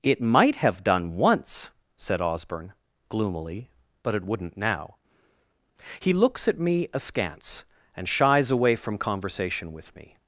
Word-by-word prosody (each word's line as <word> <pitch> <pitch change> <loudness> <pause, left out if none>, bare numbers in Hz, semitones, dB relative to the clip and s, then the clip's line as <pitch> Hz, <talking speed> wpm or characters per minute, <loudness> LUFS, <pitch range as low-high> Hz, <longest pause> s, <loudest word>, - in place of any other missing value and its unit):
"It 135 0 +3
might 130 - +6
have 95 +1 0
done 85 -3 +1
once," - - +1 0.3
said 90 - -3
Osborne, 85 +2 -5 0.4
gloomily, 100 0 -5 0.3
"but 115 - -1
it 105 - -3
wouldn't 95 -4 -6
now. - - -3 1.0
He 185 - +2
looks 245 +7 +2
at 220 - +2
me 175 0 0
askance, 135 - -5 0.3
and 90 - -10
shies 135 +5 +4
away 125 -2 +4
from 110 -1 -6
conversation 95 -5 -4
with 80 - -18
me. - - -22
105 Hz, 140 wpm, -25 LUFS, 90-135 Hz, 1.0 s, might